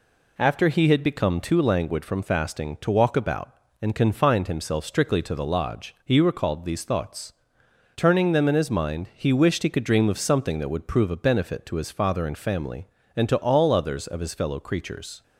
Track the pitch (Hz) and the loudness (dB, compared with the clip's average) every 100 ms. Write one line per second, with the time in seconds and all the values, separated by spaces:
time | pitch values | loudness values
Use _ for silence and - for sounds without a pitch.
0 | _ _ _ - 127 - 175 160 160 147 | _ _ _ 0 0 2 2 4 4 4
1 | 143 - 101 87 - 170 135 90 80 80 | 2 0 0 0 0 2 4 2 0 -4
2 | - 98 - 87 78 - 76 76 - 104 | -4 -6 -2 -2 -2 -6 -8 -6 0 2
3 | 117 139 107 58 - _ _ _ 107 - | 2 2 -4 -6 -8 _ _ _ -6 2
4 | 113 104 147 110 92 80 - 78 - - | 0 4 2 2 0 -6 -2 -4 -2 -2
5 | 147 90 - 76 73 87 67 55 - _ | 0 0 -2 -4 -2 -2 -2 -8 -16 _
6 | - 131 175 - 87 78 87 82 - 107 | 0 2 2 0 -4 -2 -6 -6 -4 -4
7 | - - - _ _ _ _ _ _ - | -4 -14 -18 _ _ _ _ _ _ 0
8 | 170 180 180 160 143 151 147 101 76 78 | 2 4 2 4 4 2 0 -2 -2 -4
9 | 95 _ 139 131 170 - 165 147 117 110 | -8 _ 0 4 4 4 -2 -2 2 4
10 | 110 95 - 139 123 78 71 82 - 131 | 4 0 0 0 0 -4 -2 -4 -2 0
11 | 98 82 - 117 87 - - 82 76 - | 0 0 0 0 -2 -8 -6 -6 -6 -2
12 | 98 90 80 73 - 92 69 64 - _ | -2 0 -4 -4 -4 -4 -6 -10 -14 _
13 | _ - 113 127 123 139 160 104 78 69 | _ -4 0 0 2 2 4 2 0 -6
14 | - 85 85 - 80 69 - 92 - - | -8 -8 -8 -4 -4 -4 -6 -8 -6 -14
15 | - - _ | -14 -18 _